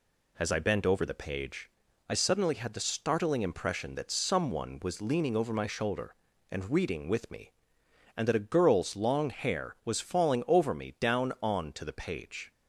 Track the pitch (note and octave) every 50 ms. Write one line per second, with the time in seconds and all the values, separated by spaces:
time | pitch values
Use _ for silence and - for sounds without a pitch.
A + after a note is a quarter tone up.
0 | _ _ _ _ _ _ _ - F2 F2 F2+ D#2+ D#2+ G#2+ G#2+ G#2 F#2+ F#2 F#2+ F#2+
1 | E2+ - - - - - C#2+ C#2 C2+ C2 - - - _ _ _ _ _ _ _
2 | _ - G#2+ - - - F#3+ G3+ G3 E3 C#3 A2 A#2 A2+ G#2+ - - - - -
3 | _ - D3+ E3+ F#3 D#3+ C#3+ B2 G#2 F2+ E2 - - F2+ F#2 - - C#2 C2+ C2
4 | - - - - - - F#3+ F#3 F3 C3 F2 D2 B1+ B1+ C2 C2+ - F2+ F2 -
5 | G#2 A2 C#3+ E3+ D#3+ C3 A2 A2 A2+ A#2 A2+ G#2+ G#2 G2+ - - G#2+ G#2 F#2 C#2+
6 | A#1 - - _ _ _ _ _ _ _ - G2 F#2 F#2+ C3+ F#3 F#3+ C3 F2+ D2+
7 | D2 D#2 G#2+ A#2 - _ - A1 - - _ _ _ _ _ _ _ _ _ _
8 | _ - _ - A2+ A#2 A2+ A2 G#2 - - E3+ F3+ D#3 A2+ F#2 E2 - - G2
9 | G#2 A#2 C#3 D3 D3+ C3+ G#2+ - - B2+ F#2 C#2+ C2 B1 - _ _ A#2 G#2+ -
10 | - - - F3+ E3+ D#3 C3 A#2+ A#2+ - D#3+ F3+ D#3+ C3+ F2 C#2+ C2+ C2+ - _
11 | B2 A#2 A#2+ B2+ B2+ C3 - - - A2 G#2 F#2 D#2+ D2+ D2 - - D2+ - -
12 | - - E2+ C2+ - _ - - - - _ _ _